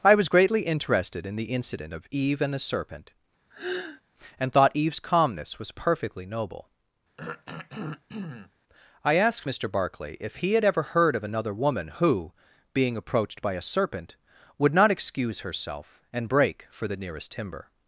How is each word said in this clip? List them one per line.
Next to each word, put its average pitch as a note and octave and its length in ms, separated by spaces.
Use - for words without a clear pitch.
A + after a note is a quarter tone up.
I G3+ 120
was G3+ 140
greatly F#3+ 340
interested G#2+ 640
in G2 100
the G#2+ 160
incident A2+ 420
of E2 160
Eve C#3+ 320
and C#3+ 120
the C3+ 60
serpent, - 520
and C3 140
thought C#3 200
Eve's D3+ 260
calmness C3 600
was - 120
perfectly G#2+ 540
noble. G2+ 440
I D3 120
asked G#3 320
Mister B2 240
Barclay F2+ 500
if - 180
he G3 180
had A3 100
ever F3+ 180
heard E3 320
of G#2 80
another G#2+ 320
woman A2 340
who, A2+ 340
being B2+ 240
approached - 440
by G2+ 120
a F2 80
serpent, A2+ 560
would C#3+ 160
not G#3 160
excuse A#2+ 500
herself - 600
and A#2+ 140
break B2 440
for - 180
the G2 80
nearest F2 340
timber. F#2 400